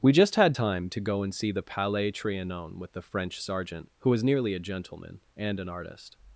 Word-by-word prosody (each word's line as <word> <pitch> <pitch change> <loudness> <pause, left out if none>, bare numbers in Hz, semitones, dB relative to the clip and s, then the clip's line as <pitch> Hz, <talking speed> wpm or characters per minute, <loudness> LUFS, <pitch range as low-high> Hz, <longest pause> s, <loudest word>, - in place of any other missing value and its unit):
We 135 - +10
just 195 +7 +7
had 185 -9 +7
time 100 -8 -1
to 110 - -5
go 100 -1 -1
and 95 - -5
see 110 -1 -1
the - - -2
Palais 100 +1 -1
Trianon 90 -5 -5
with - - -12
the - - -8
French 95 -2 -5
Sergeant 90 -4 -6
(who 130 - +4
was 120 -2 +3
nearly 130 -6 +3
a 90 - -3
gentleman, 95 0 -10
and 105 -1 -3
an 95 -2 -6
artist). 85 -1 -12
100 Hz, 215 wpm, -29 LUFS, 90-110 Hz, -, We